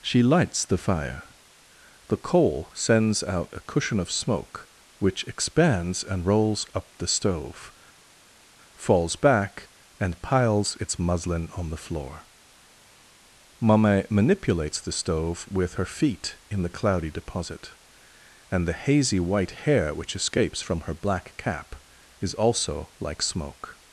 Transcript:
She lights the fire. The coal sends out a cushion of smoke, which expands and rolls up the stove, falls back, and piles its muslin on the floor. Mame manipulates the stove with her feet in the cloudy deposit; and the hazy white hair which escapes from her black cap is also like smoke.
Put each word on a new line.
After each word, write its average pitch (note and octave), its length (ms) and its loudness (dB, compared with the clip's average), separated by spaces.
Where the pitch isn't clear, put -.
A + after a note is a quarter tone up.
She B2 220 4
lights C3+ 420 2
the F#2 140 0
fire. D2+ 420 -2
The G#2 100 0
coal G#2 560 2
sends A2 500 2
out F2 300 -4
a - 60 -10
cushion - 400 -2
of F2 100 -2
smoke, - 600 -4
which - 320 0
expands F#2 760 0
and F#2 240 -4
rolls G#2+ 480 2
up - 240 -8
the - 100 -6
stove, - 680 -4
falls E2+ 400 2
back, A2 540 2
and F#2 220 -2
piles A2 560 2
its - 220 -8
muslin F2 580 -2
on E2 140 -6
the D#2+ 120 -8
floor. D2+ 440 -10
Mame G#2+ 480 6
manipulates G2+ 720 2
the F2 100 -8
stove E2 580 -2
with F#2 260 -2
her F#2 140 -4
feet - 520 -4
in G2+ 120 -2
the E2+ 140 -4
cloudy F2+ 340 0
deposit; - 640 -10
and F2 160 0
the E2 140 -4
hazy C3+ 400 2
white F2+ 460 -2
hair F#2 280 2
which E2 220 -8
escapes - 460 -2
from E2+ 200 -4
her E2 120 -6
black F#2 420 -4
cap - 400 -8
is E2+ 120 -4
also F2 540 -2
like D#2 220 -6
smoke. - 600 -8